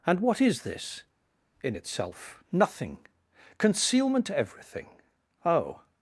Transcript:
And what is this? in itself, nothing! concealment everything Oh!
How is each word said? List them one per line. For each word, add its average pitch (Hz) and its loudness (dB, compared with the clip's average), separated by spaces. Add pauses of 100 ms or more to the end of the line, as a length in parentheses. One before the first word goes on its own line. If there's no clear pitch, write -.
And 180 2
what 233 2
is 254 2
this? - -10 (600)
in 117 -4
itself, - -10
nothing! 147 0 (580)
concealment 254 2
everything - -6 (440)
Oh! 160 0 (180)